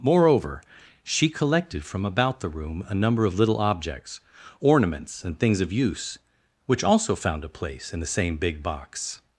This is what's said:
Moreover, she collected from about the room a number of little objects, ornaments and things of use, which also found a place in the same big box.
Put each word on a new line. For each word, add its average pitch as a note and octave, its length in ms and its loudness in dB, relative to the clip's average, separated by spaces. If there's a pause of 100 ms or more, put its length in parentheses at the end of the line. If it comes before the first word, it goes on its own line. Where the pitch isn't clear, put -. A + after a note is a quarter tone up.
Moreover, C#3 600 4 (400)
she - 260 0
collected D3+ 560 -2
from G2 200 -4
about A#2+ 340 0
the F2 100 -6
room D#2 380 -8
a G#2 80 -6
number A2+ 300 2
of F2+ 100 0
little A2 240 4
objects, E2+ 640 -4 (400)
ornaments G2 640 2
and E2+ 140 -6
things G#2+ 220 2
of F2 120 -2
use, A2+ 460 -4 (480)
which B2 180 0
also G3+ 320 4
found D#2 280 -4
a D2+ 60 -12
place - 420 -10
in E2+ 80 -6
the D#2+ 60 -4
same E2+ 320 -2
big D#2 240 -4
box. - 580 -8 (200)